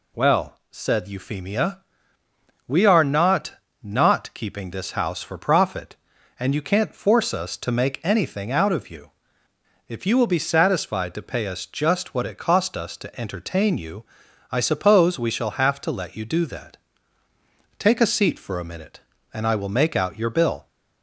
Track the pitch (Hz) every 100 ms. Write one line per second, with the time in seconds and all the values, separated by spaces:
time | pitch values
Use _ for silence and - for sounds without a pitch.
0 | _ - 139 113 76 _ _ - - 113
1 | 95 98 - 101 92 107 170 185 _ _
2 | _ _ _ _ _ _ - 147 214 170
3 | 147 151 180 180 - - _ _ 104 107
4 | 165 170 - - 107 101 95 95 - -
5 | 85 90 - 90 - 160 196 - 73 -
6 | _ _ _ _ 131 147 143 208 190 -
7 | 196 233 - 85 87 - - 120 135 -
8 | 170 226 139 104 101 139 202 160 - 80
9 | - _ _ _ _ _ _ _ _ 117
10 | 190 247 226 170 - 160 190 185 - 101
11 | 90 107 - 123 104 92 - - 151 160
12 | - 127 101 98 - 180 - 92 85 -
13 | - - 113 92 - 185 214 151 80 92
14 | - _ _ _ _ 123 - 147 202 208
15 | 170 175 117 - 110 - 135 135 - 110
16 | 87 107 110 165 151 80 - - _ _
17 | _ _ _ _ _ _ _ _ 208 240
18 | 226 - 196 - - 90 85 80 78 -
19 | _ _ _ 110 113 110 98 110 160 107
20 | 92 95 117 143 160 71 _ _ _ _